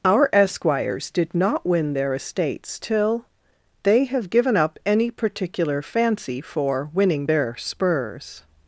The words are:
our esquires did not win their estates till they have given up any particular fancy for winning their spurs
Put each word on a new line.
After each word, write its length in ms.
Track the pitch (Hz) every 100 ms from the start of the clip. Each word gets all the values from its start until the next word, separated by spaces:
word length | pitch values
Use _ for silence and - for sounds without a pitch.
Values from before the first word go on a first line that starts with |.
our 260 | 185 214 294
esquires 760 | 202 196 - 165 139 113 101 -
did 240 | - 165
not 280 | 170 190 277
win 300 | 180 170 151
their 220 | 139 139
estates 640 | 135 - - 156 - - -
till 460 | - 214 214 233 - _ _ _ _ _
they 220 | 196 226
have 260 | 262 254 185
given 260 | 233 247 202
up 220 | 156 -
any 280 | - 214 233
particular 720 | - 214 - 180 180 156 143
fancy 580 | - 233 233 220 - 123
for 480 | - 160 139 135 147
winning 360 | 165 196 147
their 320 | 143 156 120 120
spurs 880 | - - 185 156 113 120 - - _ _